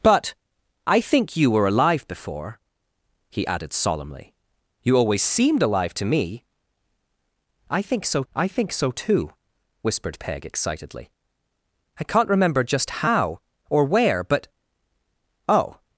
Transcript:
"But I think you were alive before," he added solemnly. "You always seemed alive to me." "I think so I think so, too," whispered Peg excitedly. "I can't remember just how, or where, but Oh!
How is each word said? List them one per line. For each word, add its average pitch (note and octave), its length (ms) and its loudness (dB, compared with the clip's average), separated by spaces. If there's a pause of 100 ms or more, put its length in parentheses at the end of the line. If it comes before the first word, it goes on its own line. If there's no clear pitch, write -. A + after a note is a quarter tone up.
"But G#3 300 4 (540)
I G3 120 2
think A#3+ 380 0
you C#3+ 140 4
were G#2+ 160 4
alive C#3 400 2
before," E2 520 -10 (720)
he - 180 -4
added E2 240 -6
solemnly. D2 640 -6 (500)
"You B2+ 140 4
always G#2+ 240 2
seemed C4+ 400 2
alive G2 340 0
to - 100 -4
me." A2 380 -4 (1300)
"I E3+ 120 -2
think G#3+ 240 -4
so C#3 180 -2 (120)
I D#3+ 120 0
think G3+ 260 -4
so, C3 180 -2
too," B2 420 -2 (480)
whispered F#2 380 -4
Peg C#2+ 260 -8
excitedly. C#2 680 -8 (880)
"I E3 60 -8
can't - 240 0
remember F3+ 340 2
just - 280 -2
how, C3+ 500 -2 (280)
or D3 160 4
where, D3 380 2
but - 240 -2 (1000)
Oh! - 300 0 (180)